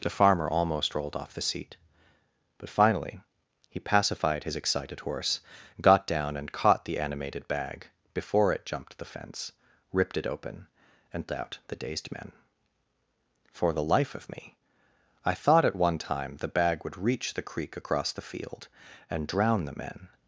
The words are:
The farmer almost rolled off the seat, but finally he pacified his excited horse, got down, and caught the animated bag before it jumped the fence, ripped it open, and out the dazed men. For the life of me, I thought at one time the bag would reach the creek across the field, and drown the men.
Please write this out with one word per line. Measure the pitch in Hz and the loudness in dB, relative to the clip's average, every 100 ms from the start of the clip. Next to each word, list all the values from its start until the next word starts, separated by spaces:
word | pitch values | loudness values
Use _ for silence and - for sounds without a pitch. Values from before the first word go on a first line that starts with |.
The | 85 | -4
farmer | - 101 90 78 | 6 6 6 2
almost | 80 85 76 - | 2 2 0 -2
rolled | - 73 | -2 -4
off | 76 - | -6 -8
the | - | -6
seat, | - - - - _ _ _ _ _ _ _ _ | -4 -4 -10 -18 _ _ _ _ _ _ _ _
but | - | -4
finally | - 107 92 - 95 _ _ _ _ _ | 6 6 6 -4 -10 _ _ _ _ _
he | - | -10
pacified | - 104 98 95 78 76 | 4 4 4 0 0 0
his | 80 76 | -2 -4
excited | - - 71 78 | -2 -2 -4 -8
horse, | - 67 - - - - - - | -6 -4 -4 -6 -8 -20 -18 2
got | 95 95 | 8 8
down, | - 80 73 | 6 -2 0
and | 71 76 | -4 -8
caught | - 107 - | 2 4 4
the | - 76 | 0 -4
animated | 73 71 69 71 - | -2 -4 -6 -8 -4
bag | 73 67 - - _ _ | -4 -4 -10 -16 _ _
before | - - 104 101 | -8 0 2 2
it | 78 | 0
jumped | - 71 - - | -4 -10 -10 -14
the | |
fence, | - - 76 - - _ _ _ _ | -12 -12 -12 -12 -12 _ _ _ _
ripped | 92 92 82 | 0 2 0
it | 76 | -4
open, | 76 - 90 95 _ _ _ _ | -6 -8 -12 -16 _ _ _ _
and | 85 78 | -8 -6
out | 67 60 - - | -6 -6 -10 -12
the | - | -8
dazed | 65 78 - | -6 -8 -8
men. | - - - _ _ _ _ _ _ _ _ _ _ _ | -12 -12 -18 _ _ _ _ _ _ _ _ _ _ _
For | - 87 | 0 2
the | 78 | 2
life | 76 101 143 | 2 2 2
of | - - | -6 -12
me, | - - _ _ _ _ _ _ _ - | -14 -14 _ _ _ _ _ _ _ -2
I | |
thought | 92 - 165 147 | 0 6 6 6
at | 92 | 2
one | 87 80 | 2 2
time | - 69 67 73 | -4 -4 -6 -6
the | 80 | -2
bag | 87 85 82 | 2 2 0
would | 78 87 | -6 -2
reach | 104 127 - | -2 -2 -4
the | - | -8
creek | - - 76 78 | -8 -8 -8 -10
across | - 73 71 | -2 -2 -2
the | - | -8
field, | - - - - - - - - - | -10 -10 -10 -12 -16 -20 -20 -20 -6
and | 82 76 | -6 -2
drown | 92 110 110 73 | 2 4 2 -2
the | - | -6
men. | 62 - 92 _ | -10 -12 -18 _